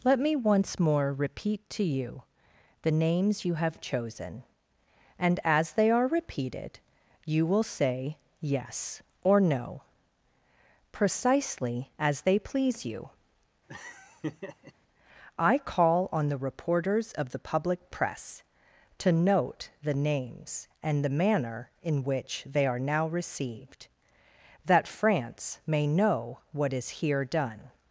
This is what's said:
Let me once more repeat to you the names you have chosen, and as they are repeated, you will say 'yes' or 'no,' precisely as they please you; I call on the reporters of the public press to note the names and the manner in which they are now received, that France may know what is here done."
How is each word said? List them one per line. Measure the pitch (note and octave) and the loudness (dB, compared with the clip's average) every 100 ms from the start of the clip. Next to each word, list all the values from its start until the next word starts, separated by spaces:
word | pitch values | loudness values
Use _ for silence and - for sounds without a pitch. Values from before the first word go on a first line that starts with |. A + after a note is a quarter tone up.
Let | B3 C4 | 4 4
me | D4 | 2
once | D4+ A3 G3 G3 - | 2 4 4 2 2
more | E3 D3 C#3 | 2 4 2
repeat | C#3 C#3+ - G#3 G#3 _ | 0 -4 -2 -4 -4 _
to | - | -2
you | F#3+ C3+ A#2+ B2+ - _ _ _ _ _ | 0 0 -4 -10 -18 _ _ _ _ _
the | D#3+ | 0
names | D#3 D#3+ F3 G3+ G3+ | 2 2 2 0 0
you | F3 | -2
have | D#3+ E3 - | 0 -2 -4
chosen, | - B2+ A#2 - F2+ G#2 - _ _ _ _ _ _ - | -4 -4 -4 -8 -10 -10 -16 _ _ _ _ _ _ -2
and | F3+ F3 | 0 2
as | E3 D#3 E3 | 2 2 2
they | - A3 | 2 4
are | A#3 B3+ | 4 2
repeated, | E4 - - B2+ F#2+ - - _ _ _ _ | 0 -2 -6 -6 -6 -12 -16 _ _ _ _
you | - D#3 | -2 0
will | E3 G3+ | 2 2
say | A3 - C3+ B2+ C3+ D#3 _ _ | 0 0 0 0 -6 -8 _ _
'yes' | D3 C3+ A#2 - - - _ _ | -2 -2 -2 -12 -10 -14 _ _
or | F#3 G3+ | 4 6
'no,' | F#3 C3 A#2+ - _ _ _ _ _ _ _ _ _ _ _ | 6 2 -2 -12 _ _ _ _ _ _ _ _ _ _ _
precisely | - G3+ - B3 C#4 C#4 - B2 A#2+ C3+ - | -2 0 2 2 2 0 -6 -4 -4 -8 -2
as | D3+ C#3+ | -2 0
they | - G3+ | 0 0
please | - C4+ C4 A#3+ | 0 -2 -2 -2
you; | A#2+ G#2+ - _ _ _ _ _ _ A#5 A#5+ - - _ D#3 - F#3+ - - _ _ _ _ - - - | -8 -10 -14 _ _ _ _ _ _ -18 -18 -20 -20 _ -10 -10 -16 -16 -20 _ _ _ _ -20 -14 0
I | E3+ C4+ | 2 2
call | - - E3+ E3+ F#3+ | 0 2 4 4 0
on | D#3 D3 | 0 0
the | C#3 | -2
reporters | C3+ - - E3+ F3 G#3+ A3 | -4 -6 0 0 2 0 -2
of | - C3 | -6 -6
the | - - | -8 -4
public | D#3+ F3+ F3+ _ | -2 0 -4 _
press | - A2+ - - - _ _ _ _ _ _ | -4 -4 -4 -16 -20 _ _ _ _ _ _
to | F#3+ | 2
note | E3 F3+ G3 B2 - - _ | 4 4 2 0 -8 -18 _
the | D3 | -4
names | C#3 D3 C#3+ B2 - - - - _ | 0 0 0 -4 -14 -14 -14 -14 _
and | D#3 D3 C#3 | -2 0 0
the | C#3 | 2
manner | G3 G3+ A#2 A2+ B2 _ | 2 2 -2 -8 -12 _
in | E3+ D3 | -2 -2
which | C3 C3+ - - C3 | 0 -2 -4 -12 -2
they | C#3 C#3 | 0 2
are | B2 | 0
now | C3+ D3+ D#3+ | 0 0 0
received, | F3 - - C3 A2 C#3 - - _ _ _ _ _ - - - | -4 -6 -6 -8 -8 -16 -20 -20 _ _ _ _ _ -20 -14 4
that | F3 - | 4 4
France | - A3 F3 A#2 - - - - | 0 2 2 0 -10 -14 -10 -2
may | D3+ D3 | 0 2
know | D#3+ G#3+ C3 A#2 B2 _ | 2 2 2 -4 -14 _
what | D3 C#3+ | -2 -2
is | C3 - - D#3 | -2 -6 -4 0
here | C#3 | 0
done." | C3 E3 B2+ G#2+ B2+ _ _ | 0 -2 -2 -6 -18 _ _